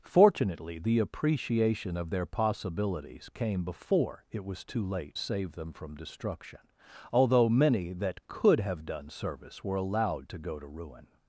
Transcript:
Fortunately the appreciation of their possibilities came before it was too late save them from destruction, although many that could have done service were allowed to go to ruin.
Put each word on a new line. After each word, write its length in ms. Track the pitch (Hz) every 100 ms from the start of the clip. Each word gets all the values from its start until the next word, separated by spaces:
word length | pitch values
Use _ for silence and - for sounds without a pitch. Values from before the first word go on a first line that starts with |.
Fortunately 760 | - 180 202 - 104 85 82 82
the 200 | 101 113
appreciation 960 | 101 - 151 156 - 113 110 113 92
of 140 | 87 85
their 160 | 92
possibilities 1040 | 87 - 110 104 95 85 104 82 71 62 -
came 300 | - 113 95
before 640 | 87 - - 190 104 - _
it 120 | 110
was 200 | 95 92
too 220 | - 117
late 320 | 95 92 76 -
save 380 | - 101 92
them 200 | 85 82
from 220 | - 78 76
destruction, 640 | 73 - 107 90 - - _ _ - - -
although 380 | 120 131 127 117
many 440 | 120 151 113 87
that 340 | 90 98 - -
could 320 | - 220 147
have 260 | 98 85 80
done 240 | 78 71
service 540 | - 92 73 76 -
were 120 | 104 95
allowed 540 | 95 107 107 76 67
to 100 | 87
go 200 | 82 76
to 80 | 71
ruin. 400 | 78 80 65 73 _